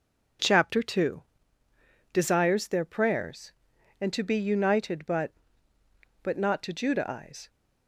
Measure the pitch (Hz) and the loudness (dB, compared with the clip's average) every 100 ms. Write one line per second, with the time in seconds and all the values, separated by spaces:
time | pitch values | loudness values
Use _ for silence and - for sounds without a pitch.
0 | _ _ _ _ - 190 165 226 226 - | _ _ _ _ 4 4 4 -2 -2 0
1 | 151 82 _ _ _ _ _ _ _ _ | 0 -2 _ _ _ _ _ _ _ _
2 | _ 185 175 175 175 202 - 180 160 - | _ -2 2 4 4 2 0 -2 -2 0
3 | 226 143 85 - - _ _ _ _ _ | 0 0 -4 -12 -20 _ _ _ _ _
4 | 196 214 185 220 202 202 196 214 - 165 | -4 -4 -2 -2 0 2 4 2 0 -8
5 | 151 165 156 _ _ _ _ _ _ _ | -2 -2 -2 _ _ _ _ _ _ _
6 | _ _ - 175 196 196 - 170 254 233 | _ _ -6 -2 0 -2 -6 -4 -2 -2
7 | - 123 - - - _ _ _ | -4 -8 -12 -20 -20 _ _ _